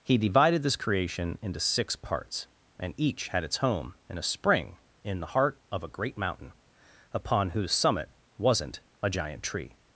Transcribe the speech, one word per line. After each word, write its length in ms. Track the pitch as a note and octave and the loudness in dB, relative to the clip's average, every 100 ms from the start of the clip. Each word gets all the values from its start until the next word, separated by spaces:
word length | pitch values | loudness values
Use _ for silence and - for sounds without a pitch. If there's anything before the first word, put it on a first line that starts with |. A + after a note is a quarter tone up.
He 140 | - B2 | 4 4
divided 460 | G#2 A2+ D#3 E3+ | 6 6 6 4
this 120 | C#3 | 0
creation 640 | - - G2 F2+ - F2 E2+ | 0 0 0 0 -2 -4 -4
into 180 | G#2 E2+ | -6 -2
six 360 | - - A#2 | -2 -2 -2
parts, 520 | - - D#2 - - - _ _ - | -6 -4 -4 -4 -12 -12 _ _ -8
and 140 | F2+ - | -8 -2
each 320 | D3+ - - | -2 -2 -2
had 140 | F2+ | -2
its 140 | D#2+ - | -2 -2
home 380 | C3 F#2 B1 - - | 0 0 -4 -12 -10
in 80 | F2+ | -6
a 60 | |
spring 540 | - - G3 C#3+ C#2 - _ _ | -6 0 2 2 0 -14 _ _
in 160 | A2 F#2 | -6 -6
the 80 | D#2+ | 0
heart 320 | C3 C#3 - _ | 2 2 -2 _
of 120 | F#2+ | -6
a 40 | E2+ | -6
great 300 | - A#2 G#2+ | -6 -6 -2
mountain 360 | F#2+ - C2 - _ _ - - _ | -4 -4 -12 -18 _ _ -20 -20 _
upon 380 | A2 - A2 F#2+ | -6 2 2 2
whose 200 | G#2+ F#2 | 0 0
summit 380 | - D#3+ F#2+ C#2 _ _ - | 2 2 2 -4 _ _ 0
wasn't 440 | A2+ A2+ C#2 - _ _ | 2 2 0 -10 _ _
a 60 | G2+ | -2
giant 340 | F2+ D2+ D2 | 0 -4 -6
tree. 320 | - G2 B1+ - _ | -6 -6 -8 -16 _